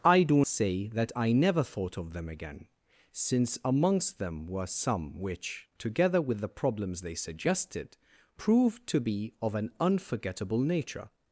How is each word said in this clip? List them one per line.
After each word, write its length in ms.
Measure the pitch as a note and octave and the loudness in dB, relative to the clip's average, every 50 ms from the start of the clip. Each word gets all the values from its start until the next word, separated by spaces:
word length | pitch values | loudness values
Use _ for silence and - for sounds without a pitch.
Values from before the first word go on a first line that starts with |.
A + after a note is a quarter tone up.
| - | 6
I 200 | E3+ F3+ F#3 F3+ | 6 6 6 6
do 200 | C#3+ D3 C#3+ C#3 | 6 6 6 6
say 420 | - - - A2+ G2 F#2 F#2+ G2+ A2+ | 4 2 0 0 0 0 -2 -4 -4
that 220 | A2+ A2 A2+ - - | -2 -2 -2 -2 0
I 180 | B2 A2+ A2+ A#2 | 0 2 4 6
never 280 | B2+ D#3+ F#3+ F3+ E3 | 6 6 4 4 2
thought 360 | C3 - - G#2+ F#2+ F2 - | 0 -2 -4 -4 -4 -4 -4
of 140 | G2 E2+ E2 | -8 -8 -6
them 160 | D#2+ F2 E2 | -8 -8 -8
again, 400 | E2 D#2+ D#2 E2 D2+ C#2+ - - _ _ _ _ _ _ _ _ _ | -8 -8 -10 -10 -12 -12 -14 -16 _ _ _ _ _ _ _ _ _
since 480 | _ - - - C3 B2 B2 A#2+ - - - | _ -8 -4 0 2 2 0 0 -2 -4 -2
amongst 540 | C3 C3 C#3 D#3 F#3 G3 F#3 - - - | 0 2 4 4 4 2 2 0 -4 -6
them 300 | _ G2+ F2 E2 D#2 D#2 | _ -6 -6 -6 -8 -8
were 180 | E2+ F#2+ F#2+ F#2 | -6 -4 -6 -4
some 540 | - - - - C3+ A2+ F2+ D#2+ C#2+ C#2+ E2 | -6 -6 -4 -2 -2 -2 -2 -2 -6 -8 -6
which, 500 | F#2 F#2+ F2+ - - - - - - _ _ | -6 -6 -6 -6 -8 -12 -12 -12 -16 _ _
together 420 | _ - A2+ A2 - F3+ F#3 F3 F3+ | _ -8 -4 0 2 2 2 2 0
with 200 | D3+ B2+ A2+ G2+ | 0 0 -2 -2
the 80 | G#2 | -2
problems 540 | G2+ _ - - C3+ A2+ G#2 G#2 F#2 F2+ F2 | -6 _ -2 -2 -2 0 0 -4 -6 -6 -6
they 120 | F2+ E2+ E2 | -8 -8 -8
suggested, 840 | - - - D#2+ D#2+ - E3 F#3 F3+ - _ - E2 - - - _ _ _ _ _ _ _ _ | -8 -8 -8 -10 -4 -2 -2 0 0 -4 _ -8 -10 -10 -10 -16 _ _ _ _ _ _ _ _
proved 500 | - - - A3+ A#3+ B3+ A#3 - - _ | -4 2 4 4 6 6 4 2 -2 _
to 120 | - - D3+ | -2 -2 0
be 340 | A#2+ A#2 G#2 G2+ G#2 A2 _ _ | 0 0 -2 -2 -4 -8 _ _
of 140 | - A2 G#2 | -4 -2 0
an 160 | G#2+ G#2+ A2 - _ | -2 -4 -4 -4 _
unforgettable 800 | E3 F#3 G3 F#3 - - - - - F#2+ F#2 - G#2 F#2+ A2 A#2 | 2 2 2 0 0 -4 -8 -4 -4 -6 -6 -6 -4 -2 0 0
nature. 500 | C3 D#3 F3+ E3 C3 - - - G2+ - _ _ _ _ | 2 2 0 -2 -2 -6 -10 -12 -14 -14 _ _ _ _